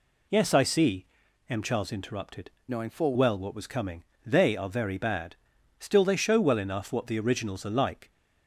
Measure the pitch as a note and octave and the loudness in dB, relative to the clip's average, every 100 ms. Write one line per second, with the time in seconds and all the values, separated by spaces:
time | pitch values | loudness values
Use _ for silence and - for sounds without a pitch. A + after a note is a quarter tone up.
0 | _ _ _ G#3 G3 D3 C3 - D#3 F#2 | _ _ _ 2 4 4 4 4 2 2
1 | _ _ _ _ _ A2+ G#2+ A2+ G2 G#2 | _ _ _ _ _ -6 -2 -4 -2 -8
2 | - G#2 F#2+ - - _ - A#2 A2+ - | -8 -10 -10 -14 -16 _ -8 -6 -6 -2
3 | D#3 B2 B2+ G2+ F#2+ G#2+ - C3 G2 E2+ | 0 4 2 2 -6 -10 -8 -6 -6 -10
4 | - _ A#2 D3 E3 G2+ F#2+ A2+ G#2 F#2+ | -18 _ 0 4 4 2 -2 -2 -2 -2
5 | A2+ F#2+ E2+ - _ _ _ _ - G3+ | -2 -4 -6 -18 _ _ _ _ 2 2
6 | F#3 G3 - A3+ E3 A2+ G2 F#2+ - A#2 | 4 0 2 2 4 2 0 -6 -4 -6
7 | - A2 A2 B2 A2+ F#2+ G#2 A2+ A2 - | -4 -2 0 0 -2 -6 -4 -2 -2 -4
8 | - _ _ _ | -20 _ _ _